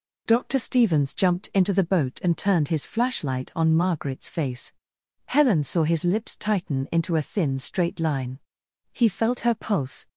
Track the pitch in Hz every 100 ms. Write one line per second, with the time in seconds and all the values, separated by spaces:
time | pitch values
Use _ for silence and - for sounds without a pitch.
0 | _ _ - 233 - 262 - 254 220 156
1 | 139 - 185 180 - 202 185 185 175 185
2 | 131 - 180 170 202 180 143 160 - -
3 | 254 - 139 131 127 - 160 160 185 160
4 | 143 131 - - 139 123 - _ _ _
5 | _ _ - 277 277 165 143 175 156 165
6 | 175 208 - - - 202 - 135 135 165
7 | 165 160 - - 147 135 - - 170 -
8 | 165 139 127 131 _ _ _ _ _ -
9 | 226 - 226 247 240 220 - 190 131 -
10 | -